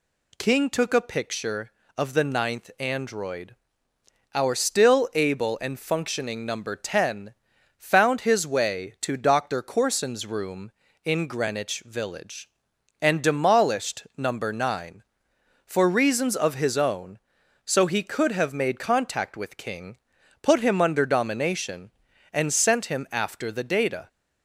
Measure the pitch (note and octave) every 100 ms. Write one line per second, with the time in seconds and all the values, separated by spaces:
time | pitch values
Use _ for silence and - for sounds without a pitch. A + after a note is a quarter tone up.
0 | _ _ _ _ - C4+ C#4 - A#3+ A#3+
1 | A#3 D3+ - - A#2 G#2+ A2 _ _ -
2 | C3+ C3+ C#3+ B2+ A#2 A#2+ - - C3 C3+
3 | C3 G#2+ F#2+ F2+ F2+ - _ _ _ _
4 | _ _ _ C#3 C3+ B2 - G3+ A3+ C4
5 | A#3+ D#3 D3+ C#3 A2+ A2+ C3 C3 - D#3+
6 | D#3+ - B2+ A2+ A2+ A2+ G#2+ G#2 - G#3
7 | D#3 G#2 G2+ _ _ _ _ _ - F#3+
8 | A3+ B3+ A3+ A3 D#3 C3+ A2 F#2+ F#2+ _
9 | - C3+ C#3 C#3+ - C3 - A#3 C4 -
10 | C#3 A2+ G#2+ G#2+ F#2+ F#2+ G#2 _ _ _
11 | D#3+ D#3+ D#3 A#2+ A2 G#2+ G#2 - A#2+ A2+
12 | G#2 E2+ F2+ - - _ _ _ _ _
13 | D#3 D#3 D3 D3 E3+ A3+ F3 G#2 - -
14 | - - C3 A#2+ A2 A2 B2+ G2 E2+ G2
15 | _ _ _ _ _ _ _ F#3 F#3 G3
16 | C#4 A#3+ C4 - D#3+ C3+ D3 B2 C#3+ F#2+
17 | F#2 G2+ _ _ _ _ - - F3+ G3+
18 | G3+ - D#4 F#3 D3+ C#3 C3 B2+ - B3
19 | B3 B2+ G2 - G2+ - - F2+ F#2 A#2
20 | _ _ _ _ - D4+ A#3 F#3+ E3+ D3
21 | C3+ C3 A2+ A2 D#3 F#3 - F2+ G2 _
22 | _ _ _ D3 D#3 - - A#3 - C#3
23 | C#3 A#2+ G#2+ - A#2 A2 B2 F#3+ C#3 F2+
24 | E2 _ _ _